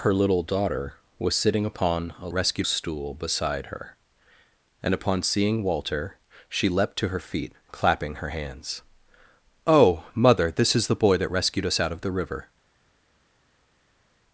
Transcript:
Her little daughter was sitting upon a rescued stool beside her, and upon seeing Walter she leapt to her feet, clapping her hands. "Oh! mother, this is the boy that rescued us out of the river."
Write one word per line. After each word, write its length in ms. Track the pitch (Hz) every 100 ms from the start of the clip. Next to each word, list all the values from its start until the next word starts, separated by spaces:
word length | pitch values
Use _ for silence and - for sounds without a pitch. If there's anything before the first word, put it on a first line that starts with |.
Her 140 | 107
little 260 | 98 98 92
daughter 540 | 85 95 101 67 71 - _ _
was 160 | 92
sitting 320 | - 110 104
upon 480 | 104 - 90 85 85 -
a 80 | 90
rescued 340 | 90 92 -
stool 540 | 92 - 85 76 71
beside 520 | 71 82 - 78 71 69
her, 300 | - - _ _ _ _ _ _ _ _ _
and 100 | 92
upon 300 | 95 104 95
seeing 400 | - 101 101 113
Walter 540 | 95 78 - 73 87 - _ - -
she 220 | - 98
leapt 280 | 90 98 -
to 120 | 98
her 100 | 90
feet, 340 | - 80 67 _ _
clapping 460 | - 92 85 76 73
her 120 | 76
hands. 540 | 80 71 65 - - _ _ _ _ - _ _ _
"Oh! 400 | - 156 104 95 -
mother, 380 | 110 123 92 82
this 240 | 82 117
is 140 | 123 -
the 60 |
boy 220 | 113 104 90
that 140 | 87
rescued 340 | 92 - -
us 160 | 90 -
out 100 | 82
of 120 | 82
the 80 | 98
river." 400 | 92 82 - - _ _ _ _ _ _ _ _ _ _ _ _ _ _ _ _ _ _